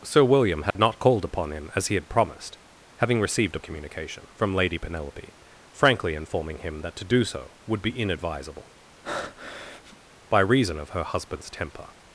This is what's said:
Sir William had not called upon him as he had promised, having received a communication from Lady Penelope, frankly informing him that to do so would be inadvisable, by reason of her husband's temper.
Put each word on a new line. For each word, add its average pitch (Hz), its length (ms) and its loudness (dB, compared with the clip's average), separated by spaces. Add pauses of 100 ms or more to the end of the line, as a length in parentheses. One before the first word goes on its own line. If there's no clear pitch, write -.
Sir 151 200 6
William 120 400 4
had 101 160 -10
not 113 200 4
called 120 240 6
upon 85 280 -4
him 76 240 -10
as 95 120 -2
he 104 80 -2
had 87 140 -4
promised, - 480 -2 (400)
having 117 240 2
received 98 340 0
a - 60 -4
communication 78 600 -10 (120)
from 101 180 0
Lady 90 240 2
Penelope, - 560 -8 (380)
frankly - 420 4
informing 78 440 -6
him 78 240 -8
that 82 140 -8
to - 80 -12
do 120 200 2
so - 320 -10 (100)
would 107 160 -2
be 110 160 -4
inadvisable, 80 720 -6 (1600)
by 107 100 6
reason 98 400 4
of 76 120 -10
her 85 120 -2
husband's - 480 -6
temper. - 380 -10 (260)